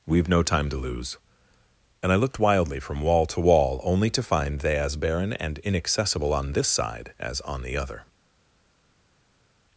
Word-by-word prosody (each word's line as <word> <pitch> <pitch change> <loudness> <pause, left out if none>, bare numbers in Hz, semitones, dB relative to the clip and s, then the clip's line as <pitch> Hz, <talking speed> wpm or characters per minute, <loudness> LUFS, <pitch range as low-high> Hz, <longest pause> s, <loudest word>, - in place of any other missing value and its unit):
"We've 85 +1 +3
no 90 -2 +4
time 80 -4 +1
to - - -5
lose." 65 -1 -7 0.8
And 95 - +1
I - - +6
looked 130 +5 0
wildly 95 -10 +3
from 70 +2 -7
wall 85 0 +4
to - - -5
wall, 70 -7 +5
only 95 +5 +2
to 130 - 0
find 75 -8 -1
they 75 - +1
as 75 0 -2
barren 85 +8 -2
and 75 -3 -6
inaccessible 90 -3 0
on 70 -1 -2
this - - +2
side - - -1
as - - -5
on 70 -3 -8
the 60 +3 -7
other. 70 -1 -7
80 Hz, 170 wpm, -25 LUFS, 70-90 Hz, 0.8 s, I